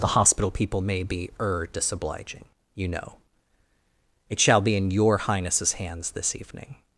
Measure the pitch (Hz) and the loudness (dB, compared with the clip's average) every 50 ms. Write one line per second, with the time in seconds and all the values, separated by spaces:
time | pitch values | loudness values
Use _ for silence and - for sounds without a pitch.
0 | 117 110 - 117 101 - - - 104 95 - - 110 - - 98 92 101 98 92 | 0 4 4 6 6 6 4 4 0 -2 0 -2 -2 -2 -2 -2 -2 0 -2 -2
1 | 92 92 92 87 92 - - - 113 101 92 85 82 - - 82 - - 104 92 | -2 -4 -4 -4 -6 -8 -6 -4 -2 -2 -2 -2 -4 -6 -4 -4 -2 -2 -2 -2
2 | 82 76 78 82 - - - - - _ _ _ _ _ _ 101 92 90 85 - | -4 -6 -6 -6 -10 -14 -16 -16 -18 _ _ _ _ _ _ -6 -4 -4 -4 -6
3 | - - - - _ _ _ _ _ _ _ _ _ _ _ _ _ _ _ _ | -8 -10 -18 -20 _ _ _ _ _ _ _ _ _ _ _ _ _ _ _ _
4 | _ _ _ _ _ _ 107 - - - 120 104 98 113 107 98 95 95 92 104 | _ _ _ _ _ _ 0 2 4 6 6 6 6 4 2 2 2 2 2 4
5 | 107 110 107 98 - - 104 95 90 87 - - 85 - - - 98 82 85 85 | 4 4 4 4 2 0 0 0 0 0 -2 0 0 -2 -4 -4 -8 -8 -8 -8
6 | 85 - - - - - - - - - - - - - 135 _ _ _ _ | -10 -8 -8 -4 -4 -4 -4 -6 -12 -14 -14 -16 -16 -16 -20 _ _ _ _